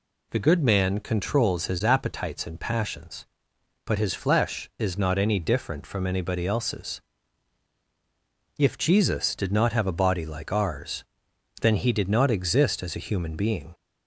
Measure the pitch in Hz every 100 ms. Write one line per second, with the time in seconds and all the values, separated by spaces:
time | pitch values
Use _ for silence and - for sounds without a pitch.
0 | _ _ _ 110 135 175 131 101 95 101
1 | - 110 - 143 110 87 - 90 110 131
2 | - - 85 78 - 82 - 117 107 78
3 | 78 - - _ _ _ _ _ - 101
4 | 104 - 131 156 95 - - - 107 90
5 | 95 92 104 101 85 123 - 76 - 98
6 | 92 92 90 87 90 113 - - - -
7 | _ _ _ _ _ _ _ _ _ _
8 | _ _ _ _ _ - 139 - - 202
9 | 139 71 - - 95 104 117 110 95 85
10 | 92 90 78 78 80 104 98 73 - -
11 | _ _ _ _ _ - 113 104 117 107
12 | 92 110 135 101 90 120 143 - 87 85
13 | - 98 82 82 107 95 73 - _ _